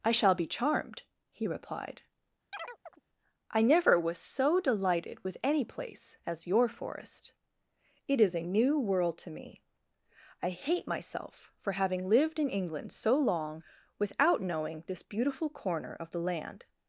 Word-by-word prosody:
"I 225 - +3
shall 205 -5 +6
be 175 -2 -2
charmed," 290 - -1 0.3
he - - -5
replied. - - -7 1.5
"I 220 - +2
never 290 - +7
was 165 0 -1
so 290 +7 +3
delighted 195 - 0
with 185 -1 -5
any 285 +1 +2
place - - -6
as 165 0 -4
your 225 +7 +4
Forest. - - -6 0.7
It 275 -3 +2
is 190 -5 +5
a 170 0 -2
new 235 - +3
world 185 - +1
to 170 - -9
me. - - -13 0.8
I 180 - +1
hate 315 - -2
myself - - -5
for 200 - -3
having 185 -1 -1
lived 300 +10 +4
in 290 -3 +1
England 175 -8 -4
so 245 +6 +3
long 160 - -1 0.3
without 205 - +3
knowing 160 -3 -4
this 185 - -2
beautiful 270 +8 -2
corner 180 - -5
of 165 -1 -10
the 170 - -3
land. 170 -2 -5
195 Hz, 150 wpm, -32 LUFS, 170-270 Hz, 1.5 s, never